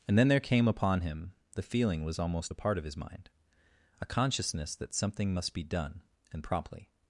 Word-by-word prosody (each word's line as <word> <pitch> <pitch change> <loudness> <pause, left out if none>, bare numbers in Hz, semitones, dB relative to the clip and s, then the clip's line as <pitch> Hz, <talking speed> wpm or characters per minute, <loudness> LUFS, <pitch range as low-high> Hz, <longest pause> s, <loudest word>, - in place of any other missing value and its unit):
And 100 - +5
then 125 +3 +9
there 140 0 +7
came 120 -3 +4
upon 95 -3 +2
him 85 +2 -7 0.2
the - - -3
feeling 110 -10 +1
was 80 +1 -4
almost 85 -2 -2
a - - -7
part 105 -3 0
of 80 - -6
his 75 -1 -9
mind 95 -1 -12 0.7
a - - -6
consciousness 105 - 0
that - - -9
something 100 -2 0
must 90 -1 -2
be 85 - -4
done, 75 -2 -5 0.3
and - - -9
promptly. - - -5
90 Hz, 205 wpm, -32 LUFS, 85-105 Hz, 0.7 s, then